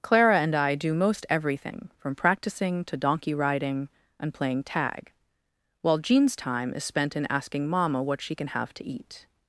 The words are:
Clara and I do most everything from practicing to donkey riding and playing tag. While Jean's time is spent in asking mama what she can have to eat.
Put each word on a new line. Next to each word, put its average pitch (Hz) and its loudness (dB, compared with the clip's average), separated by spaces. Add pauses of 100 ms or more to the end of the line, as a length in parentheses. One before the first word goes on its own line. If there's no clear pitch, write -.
Clara 226 6
and 156 2
I 143 2
do 156 0
most 196 0
everything 151 -2
from 139 -4
practicing 180 0
to - -6
donkey 147 0
riding 139 -2 (300)
and 156 -4
playing 131 -2
tag. - -6 (680)
While 160 4
Jean's 262 4
time 127 -4
is 139 -6
spent 147 -2
in 147 -2
asking 143 -2
mama 160 0
what 143 -2
she - -6
can 147 -6
have 120 -4
to - -12
eat. - -12 (200)